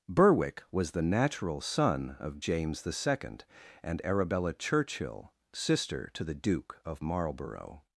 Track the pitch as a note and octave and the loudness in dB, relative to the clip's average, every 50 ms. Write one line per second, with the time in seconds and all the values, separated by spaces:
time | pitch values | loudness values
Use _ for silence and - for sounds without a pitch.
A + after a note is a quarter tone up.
0 | _ - F2+ - F#3+ G#3 E3+ G2+ C#2+ C#2+ - - - _ - F#2 F2+ D2+ - F2 | _ 0 6 8 8 8 8 6 4 0 -4 -10 -16 _ 0 0 0 0 0 2
1 | D#2+ E2 F#2+ A2+ C3 D3 - - G#2+ F2 D2+ C#2+ - - - - D3+ A#2+ D2+ C2+ | 2 4 4 4 2 2 0 -2 -4 -4 -4 -4 -6 -4 0 2 4 4 4 2
2 | C#2 C2 C2+ - - D2+ C#2+ D2+ - - F2 E2 D#2+ D#2 D2 - - F2 D#2+ - | -2 -6 -8 -6 -8 -8 -8 -4 -2 0 0 0 0 -2 -2 -4 -6 -6 -6 -2
3 | - D3 C#3 - - A1+ G#1+ - - _ - - - - - - - E2 E2 D#2 | -2 -2 -2 -2 -4 -12 -12 -14 -18 _ -20 -20 -20 -20 -20 -12 -6 -6 -4 -4
4 | - F2+ G2 G2 F#2 E2 G2 F#2 F2+ E2+ D#2+ - - - D3+ D3+ C#3+ - - - | -2 0 0 0 2 2 0 0 0 -2 -4 -4 -4 0 0 0 0 0 -4 -6
5 | E2 B1 A1 G1+ - - _ _ _ _ - - - - D#3+ - - - D#2+ C2 | -6 -6 -8 -12 -16 -18 _ _ _ _ -10 -6 0 2 2 2 0 -4 -6 -6
6 | G1+ - _ - E2+ D#2 D#2 C#2+ - G#2+ F2+ D2 - - - - _ E2 D#2+ - | -6 -8 _ -6 -6 -6 -6 -2 2 2 2 2 0 -8 -18 -12 _ -10 -8 -4
7 | D#2+ D#2+ E2+ F2+ E2+ D#2 C#2 A#1+ C2 - G#1 G1+ G1+ G1+ - - _ _ _ | -2 -2 0 0 0 -2 -2 -6 -8 -8 -8 -10 -12 -14 -14 -16 _ _ _